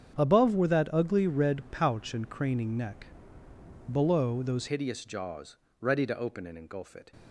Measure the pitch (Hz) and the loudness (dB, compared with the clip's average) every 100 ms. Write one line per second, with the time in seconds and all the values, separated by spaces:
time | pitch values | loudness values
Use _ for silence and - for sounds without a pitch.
0 | - - 139 208 254 196 175 165 156 160 | -10 -2 6 6 6 4 4 4 4 2
1 | 170 202 190 143 143 143 - - 156 110 | 2 2 2 2 2 0 -6 -2 0 0
2 | - 117 110 - 139 123 110 113 113 98 | -6 -6 -6 -4 -2 0 -2 -4 -6 -10
3 | - - - - - - - - - 127 | -18 -20 -20 -20 -20 -20 -20 -16 -4 0
4 | 151 170 123 120 131 123 - 147 139 110 | 2 2 2 -2 -2 -4 -2 -4 -4 -6
5 | - 107 92 78 71 - _ _ 120 139 | -8 -8 -8 -8 -14 -20 _ _ 0 0
6 | 127 117 120 107 87 82 80 98 90 - | 0 -2 -6 -6 -12 -12 -12 -12 -12 -18
7 | - - - | -20 -20 -20